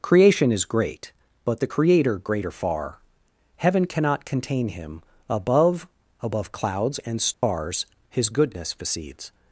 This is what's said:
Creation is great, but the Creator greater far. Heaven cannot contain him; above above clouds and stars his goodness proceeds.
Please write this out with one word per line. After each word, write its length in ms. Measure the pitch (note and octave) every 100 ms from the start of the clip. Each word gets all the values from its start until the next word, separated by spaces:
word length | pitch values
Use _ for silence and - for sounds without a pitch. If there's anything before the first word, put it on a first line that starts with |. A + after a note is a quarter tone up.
Creation 500 | - F3+ G3 - C3+
is 140 | G#2
great, 460 | - A2+ F2+ - - _ _ _
but 140 | - A2+
the 80 |
Creator 540 | B2 - D#3+ F3+ C3 G2
greater 320 | G2+ G#2+ F2+
far. 500 | - F#2 D#2 C#2+ - _ _ _ _ _ _
Heaven 280 | F3 F#3+
cannot 400 | F3+ - D3+ C#3+
contain 440 | - C3+ - C3+ A2+
him; 340 | F2+ D#2 D#2+ _ _ -
above 580 | A2 G2 C3+ E3+ F3 - _ _ _
above 300 | A#2 G#2+ G2
clouds 480 | - G#2+ F#2+ A#2 D3
and 220 | A#2 A2+
stars 640 | - - A#2 E2+ D#2 F#2 - _ _
his 200 | - A2
goodness 460 | A2+ D3 F#2 D#2+
proceeds. 580 | - - E2+ D2 - - _ _